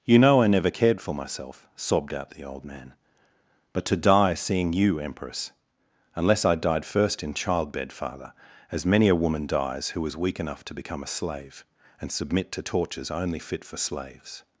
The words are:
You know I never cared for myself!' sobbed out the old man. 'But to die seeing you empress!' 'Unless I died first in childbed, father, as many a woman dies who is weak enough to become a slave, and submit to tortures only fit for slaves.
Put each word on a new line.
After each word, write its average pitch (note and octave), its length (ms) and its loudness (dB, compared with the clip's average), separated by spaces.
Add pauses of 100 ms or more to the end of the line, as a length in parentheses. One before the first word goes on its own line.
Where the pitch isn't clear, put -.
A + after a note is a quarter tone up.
You A#2 140 8
know C3 240 8
I A2 60 6
never F#2 240 4
cared A2+ 280 2
for - 140 -8
myself!' C#2 640 -12
sobbed D2+ 360 -2
out C#2 200 -8
the D#2 120 -16
old C2+ 220 -12
man. C2+ 300 -16 (760)
'But F#2 140 -4
to G2+ 120 2
die G2 360 6
seeing F2+ 400 0
you F#2 260 2
empress!' C2+ 520 -10 (640)
'Unless F#2 280 2
I F2 120 6
died D#2+ 300 0
first G#2 360 0
in D2+ 140 -6
childbed, C#2+ 580 -4
father, C2 400 -10 (380)
as D#2 120 -6
many G2+ 260 6
a E2+ 120 4
woman D#2+ 240 -2
dies C#2 440 -4
who E2+ 180 -6
is D2 100 -8
weak F2+ 220 -4
enough D2+ 260 -8
to - 80 -12
become D2+ 300 -10
a - 40 -12
slave, C#2+ 560 -10 (380)
and D#2 100 -8
submit E2+ 420 -2
to E2+ 100 -8
tortures E2 480 -4
only E2 280 -4
fit - 240 -8
for - 140 -14
slaves. - 680 -10 (160)